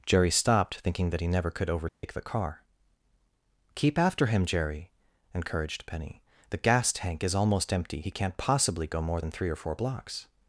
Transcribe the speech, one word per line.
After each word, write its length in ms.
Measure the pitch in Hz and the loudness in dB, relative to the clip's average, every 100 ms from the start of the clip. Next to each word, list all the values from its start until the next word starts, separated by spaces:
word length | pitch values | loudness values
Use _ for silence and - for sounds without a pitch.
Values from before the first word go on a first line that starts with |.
Jerry 260 | - 95 90 | 6 4 6
stopped, 480 | - - 110 92 - | 4 4 4 2 -2
thinking 300 | 92 87 87 | -2 0 0
that 100 | 82 | 0
he 60 | 85 | 2
never 240 | 90 85 | 2 0
could 180 | - 85 | -4 -2
overtake 440 | 85 80 _ - | -2 -4 _ -10
the 80 | - | -10
car. 420 | - 113 85 76 _ _ _ _ _ _ _ _ _ _ _ | -6 -4 -4 -8 _ _ _ _ _ _ _ _ _ _ _
"Keep 240 | - 147 160 | 0 0 4
after 260 | 180 - | 2 2
him, 200 | 127 110 | 2 2
Jerry!" 440 | 90 87 76 76 87 _ _ _ _ | 2 0 -2 -6 -12 _ _ _ _
encouraged 520 | 90 85 82 78 - | -8 -4 -4 -4 -8
Penny. 360 | - 80 80 - _ _ _ | -10 -10 -10 -14 _ _ _
"The 80 | - | 0
gas 340 | 113 123 113 | 2 4 2
tank 320 | - 92 80 | -2 -4 -2
is 120 | 92 | 0
almost 360 | 98 107 101 - | 2 4 2 2
empty. 300 | 92 87 76 | -2 -2 -6
He 120 | 98 | -6
can't 260 | - 98 - | -4 -4 -2
possibly 500 | - 135 - 85 78 | 0 2 2 0 -4
go 140 | 82 | -2
more 200 | 82 85 | -2 -2
than 140 | 80 | -4
three 180 | - 90 | -4 -4
or 80 | 76 | -4
four 180 | 80 | -6
blocks!" 520 | 78 123 131 - - - _ | -4 -4 -4 -10 -12 -12 _